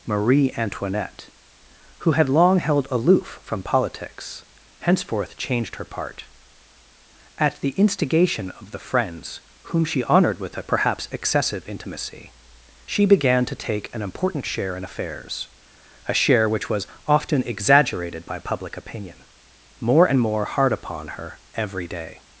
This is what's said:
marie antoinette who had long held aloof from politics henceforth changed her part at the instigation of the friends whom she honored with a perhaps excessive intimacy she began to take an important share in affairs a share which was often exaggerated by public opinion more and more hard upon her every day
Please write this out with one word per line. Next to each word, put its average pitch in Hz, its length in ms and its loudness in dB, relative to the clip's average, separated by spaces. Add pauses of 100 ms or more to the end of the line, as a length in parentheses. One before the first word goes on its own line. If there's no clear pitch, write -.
marie 123 520 2
antoinette 104 720 -4 (680)
who 160 140 2
had 139 160 2
long 175 280 6
held 143 320 2
aloof 131 540 4
from 101 180 -4
politics - 840 -4 (340)
henceforth 117 580 0
changed 120 380 -4
her 87 100 -8
part - 400 -10 (1120)
at - 240 0
the 143 100 0
instigation 156 800 2 (100)
of 98 120 -16
the - 80 -10
friends 92 640 -4 (220)
whom 165 220 0
she 127 200 -2
honored 135 340 4
with 95 180 -6
a - 60 -8
perhaps - 480 0
excessive - 580 -2
intimacy - 640 -10 (500)
she - 220 2
began 135 400 6
to - 80 -8
take - 400 -4
an 117 80 -6
important 131 420 -4
share 95 320 -4
in 92 80 -6
affairs 82 680 -8 (580)
a - 80 -2
share 113 340 4
which 107 180 -2
was 104 200 -4 (180)
often 147 380 2
exaggerated 104 840 2
by 90 140 -8
public 92 360 -6
opinion - 480 -12 (560)
more 135 280 4
and 135 120 4
more 107 260 0
hard 131 280 2
upon 78 360 -8
her 82 300 -12 (140)
every 95 340 -4
day 82 340 -10 (180)